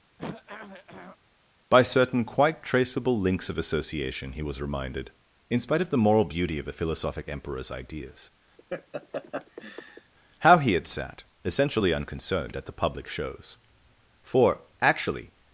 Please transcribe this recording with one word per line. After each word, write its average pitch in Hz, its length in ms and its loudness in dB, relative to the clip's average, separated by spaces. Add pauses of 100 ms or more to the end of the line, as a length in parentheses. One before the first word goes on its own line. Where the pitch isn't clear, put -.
(1700)
By 127 120 8
certain 123 440 2
quite 151 360 2
traceable 127 580 0
links 92 300 0
of 82 80 -6
association 71 760 -4
he 76 100 -8
was 71 180 -6
reminded, 67 500 -6 (380)
in 120 100 0
spite 156 220 -2
of 180 80 -4
the 143 80 0
moral 107 280 6
beauty 80 340 -2
of 65 80 -6
the 71 80 -8
philosophic 80 560 -4
emperor's 69 420 -8
ideas, 65 600 -12 (2000)
how 170 180 10
he 131 160 2
had 80 140 0
sat, - 360 -6 (220)
essentially 98 480 4
unconcerned, 71 600 -4
at 67 100 -8
the - 60 -12
public 69 360 -2
shows. - 500 -10 (640)
For, 120 400 4 (200)
actually 110 500 0 (220)